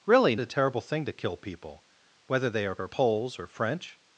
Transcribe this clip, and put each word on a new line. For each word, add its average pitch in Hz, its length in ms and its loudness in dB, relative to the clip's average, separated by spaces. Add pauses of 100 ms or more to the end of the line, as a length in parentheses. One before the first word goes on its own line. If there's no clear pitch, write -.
Really, 208 340 6
a 123 60 -2
terrible 127 360 0
thing 151 240 -4
to 113 80 -4
kill 90 240 -4
people, 82 480 -12 (420)
whether 131 220 0
they 104 160 -2
are 95 120 -4
Or 92 100 -8
Poles, 117 540 0
or 87 80 -10
French? 123 520 -6 (180)